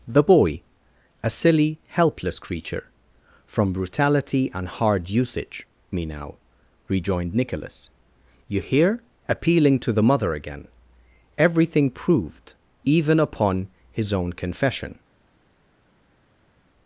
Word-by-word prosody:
'The 145 +6 +5
boy, 150 - +5 0.6
a 115 - 0
silly, 155 +3 +5
helpless 150 - 0
creature, 85 -3 -8 0.5
from 100 -3 -1
brutality 135 +8 0
and 95 -1 -6
hard 95 -1 -1
usage, 120 +4 -2 0.3
me 85 -2 -3
now,' 75 -3 -11 0.5
rejoined 90 -2 -2
Nicholas. 125 +3 -4 0.6
'You 100 -1 -3
hear?' 180 - +2 0.2
appealing 150 -5 +3
to 120 - -1
the 105 0 +2
mother 120 - +3
again, 75 -1 -12 0.7
'everything 165 -4 +4
proved, - - -2 0.3
even 160 +1 +3
upon 100 -10 0 0.2
his 105 -2 -2
own 90 -2 -2
confession. 90 0 -4
110 Hz, 105 wpm, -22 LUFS, 90-150 Hz, 0.7 s, The